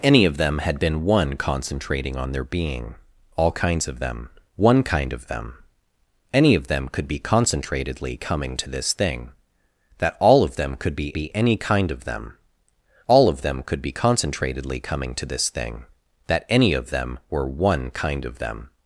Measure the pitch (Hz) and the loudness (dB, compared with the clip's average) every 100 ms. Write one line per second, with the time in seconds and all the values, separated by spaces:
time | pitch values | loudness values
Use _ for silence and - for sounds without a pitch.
0 | 139 139 92 71 76 76 - 73 82 78 | 8 6 6 2 -2 0 -2 0 0 0
1 | 85 107 71 67 - 67 - 69 - 69 | 2 2 2 -2 -4 -4 -4 -8 -4 -4
2 | 65 65 65 65 64 87 80 62 57 - | -4 -6 -4 -6 -4 -4 -2 -4 -10 -14
3 | _ _ _ - 82 - 90 82 76 62 | _ _ _ 0 0 2 0 0 -2 -6
4 | 65 57 60 - _ - 110 131 127 73 | -6 -6 -14 -20 _ 2 4 6 2 -2
5 | 65 62 - 57 57 - _ _ _ _ | -2 -6 -8 -8 -8 -16 _ _ _ _
6 | _ _ _ 135 156 92 65 69 65 - | _ _ _ 4 6 4 2 -4 -2 -6
7 | 71 73 - 110 120 73 - 69 65 65 | -4 -6 0 2 2 -2 -4 -4 -4 -6
8 | 65 62 - 78 65 65 67 65 - - | -8 -8 -4 -4 -2 -6 -8 -6 -6 -2
9 | 95 62 58 _ _ _ _ _ _ - | -2 -2 -10 _ _ _ _ _ _ -4
10 | 85 - 101 135 82 - 71 65 - 71 | -4 4 6 8 6 0 -4 -2 -4 -4
11 | 73 69 76 107 120 110 - 104 90 65 | -6 -6 -6 0 0 0 2 2 2 -2
12 | - 117 113 - _ _ _ _ _ _ | -8 -8 -10 -18 _ _ _ _ _ _
13 | - 131 117 69 76 65 - 69 67 - | 6 6 6 2 -4 -4 -4 -4 -4 0
14 | 117 120 76 69 67 65 65 64 - 73 | 2 2 -2 -4 -4 -4 -6 -8 -4 -4
15 | 64 - 65 65 - - 58 57 - _ | -4 -8 -8 -4 -4 -4 -8 -10 -16 _
16 | _ _ - 80 - 120 120 67 60 65 | _ _ -2 -2 2 2 4 2 -2 -6
17 | 62 62 _ 76 67 67 98 80 64 - | -6 -8 _ -4 -4 0 0 0 -2 -4
18 | 78 69 64 60 62 53 53 _ | -4 -4 -6 -8 -8 -8 -16 _